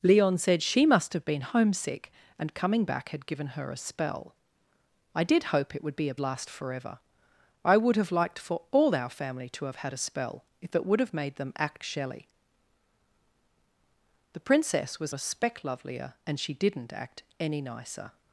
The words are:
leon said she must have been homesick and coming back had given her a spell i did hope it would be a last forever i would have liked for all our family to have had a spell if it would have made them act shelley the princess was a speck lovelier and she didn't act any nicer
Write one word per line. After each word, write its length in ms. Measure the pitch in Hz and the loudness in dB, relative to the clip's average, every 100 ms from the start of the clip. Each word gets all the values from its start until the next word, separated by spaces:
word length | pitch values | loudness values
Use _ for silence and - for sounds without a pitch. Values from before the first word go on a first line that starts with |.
leon 360 | 185 208 196 180 | 8 8 6 2
said 240 | - 175 | 2 2
she 220 | - 247 | 4 6
must 280 | 311 214 - | 6 6 4
have 120 | 170 | -6
been 160 | - 147 | -2 -4
homesick 680 | 127 233 220 190 - 135 - _ _ - | 0 4 4 2 -4 -8 -12 _ _ -8
and 160 | 156 | -8
coming 300 | - 185 233 | -2 0 0
back 240 | 190 131 - | 0 -2 -6
had 180 | 147 - | -12 -8
given 200 | 147 143 | -8 -6
her 220 | 151 135 | -8 -8
a 80 | - | -8
spell 580 | - - 151 - - _ _ _ _ _ _ _ _ | -10 -4 -4 -4 -12 _ _ _ _ _ _ _ _
i 100 | - | -2
did 220 | 175 320 | 2 2
hope 300 | - 147 139 | 4 0 0
it 80 | - | -6
would 120 | 151 | -6
be 140 | 139 147 | -4 -4
a 60 | 131 | -2
last 300 | 139 131 - | -4 -4 -10
forever 500 | - 131 127 117 - _ _ _ _ _ _ - | -10 -8 -8 -10 -14 _ _ _ _ _ _ 4
i 100 | 208 | 6
would 200 | 240 220 | 6 2
have 160 | 196 | 2
liked 260 | 175 170 - | 0 0 -4
for 260 | - 170 _ | -6 -8 _
all 220 | 269 302 | 4 4
our 160 | 156 123 | 2 -4
family 400 | - 135 127 123 | -6 -8 -6 -10
to 160 | - 135 | -8 -8
have 120 | 127 | -6
had 160 | 139 | -8
a 60 | 127 | -6
spell 460 | - - 123 - _ _ | -6 -4 -6 -8 _ _
if 160 | 180 170 | -4 -2
it 80 | |
would 160 | 185 214 | 2 0
have 140 | 254 | 0
made 220 | 160 143 - | -2 -6 -6
them 180 | 131 - | -8 -2
act 280 | 151 - | -4 -4
shelley 460 | - - 135 - _ _ _ _ _ _ _ _ _ _ _ _ _ _ _ _ _ _ _ _ _ | -10 -8 -8 -10 _ _ _ _ _ _ _ _ _ _ _ _ _ _ _ _ _ _ _ _ _
the 80 | 170 | -14
princess 580 | - 285 311 160 - - | 4 4 4 -2 -2 -6
was 160 | 156 | -6
a 40 | 139 | -6
speck 460 | - - 240 - | -6 -2 -2 -2
lovelier 500 | 139 127 139 127 131 - - | -6 -6 -8 -8 -10 -10 -6
and 120 | 143 | -4
she 140 | - | -6
didn't 400 | 135 196 139 117 | 0 0 0 -10
act 300 | 107 120 - _ _ | -10 -12 -14 _ _
any 200 | 151 151 | -4 -4
nicer 520 | 131 117 - - 104 _ _ | -6 -12 -12 -14 -14 _ _